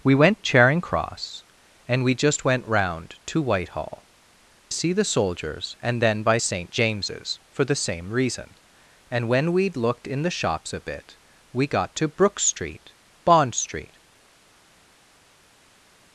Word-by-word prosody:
We 135 0 +6
went 155 +10 +6
Charing 135 - +6
Cross, - - -5 0.5
and 125 +1 +1
we 130 +1 +3
just 145 +4 +1
went 130 -4 +1
round 95 -6 -1
to 160 - -1
Whitehall 100 - -4 0.6
see 165 +2 0
the 210 +3 +1
soldiers 90 - -2
and 120 0 -2
then 110 -2 +2
by 115 +1 +4
Saint 90 -6 -2
James's 110 -6 -1
for - - 0
the 145 - 0
same 95 -7 -4
reason 125 0 -2 0.5
and 120 -2 -2
when 130 +8 +2
we'd 185 -3 +1
looked 120 0 -2
in 135 +2 -4
the 180 - 0
shops - - -3
a - - -7
bit - - -12 0.3
we 135 +3 0
got 150 - -2
to 155 - 0
Brook 190 +7 +2
Street, - - -1 0.3
Bond 155 - +6
Street. - - -5
125 Hz, 145 wpm, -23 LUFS, 110-150 Hz, 0.6 s, We